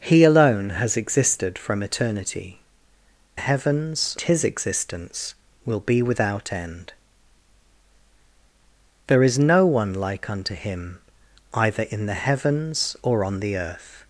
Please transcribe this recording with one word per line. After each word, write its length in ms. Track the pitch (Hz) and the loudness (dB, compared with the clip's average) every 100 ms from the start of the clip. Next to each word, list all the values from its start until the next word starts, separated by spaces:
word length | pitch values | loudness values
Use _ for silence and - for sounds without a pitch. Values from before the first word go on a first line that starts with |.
He 200 | - 165 | 6 8
alone 480 | 160 156 147 104 98 | 8 8 6 4 -2
has 260 | 87 117 113 | -2 -2 -2
existed 600 | 104 - 127 - 92 - | 0 0 2 0 -4 -6
from 240 | - 101 | -6 -4
eternity, 800 | 101 - 117 104 95 92 92 92 _ _ _ _ _ _ _ - | -4 -4 -2 -2 -6 -10 -12 -20 _ _ _ _ _ _ _ -8
heavens 840 | - 135 147 147 160 156 - - | -2 0 0 0 -2 -4 -6 -4
His 220 | - 170 | 0 0
existence 920 | 117 - - 92 - 85 87 - - - _ _ | 0 -4 -6 -4 -6 -10 -10 -10 -12 -14 _ _
will 160 | 127 107 | -6 -4
be 220 | - 123 | 0 2
without 500 | 123 117 104 101 - | 2 2 0 0 -6
end; 420 | 95 85 85 82 - _ _ _ _ _ _ _ _ _ _ _ _ _ _ _ _ _ _ _ _ - | -8 -8 -12 -16 -20 _ _ _ _ _ _ _ _ _ _ _ _ _ _ _ _ _ _ _ _ 2
there 160 | 131 | 4
is 160 | 131 123 | 6 4
no 280 | 147 175 185 | 4 6 4
one 260 | 135 101 | 2 0
like 360 | 95 98 98 - | -4 -4 -6 -6
unto 240 | 101 92 | -8 -8
Him 440 | 98 107 90 87 90 _ _ _ _ _ | -8 -8 -8 -10 -14 _ _ _ _ _
either 300 | 120 110 110 | 0 0 0
in 220 | 113 104 104 | -6 -4 -6
the 80 | |
heavens 840 | 98 135 139 147 147 160 156 - - | -4 -2 0 0 -2 -4 -6 -6 -4
or 220 | - 117 | -2 0
on 160 | 95 98 | -2 -4
the 160 | 104 95 | -4 -4
earth. 460 | 85 87 - - | -6 -10 -18 -20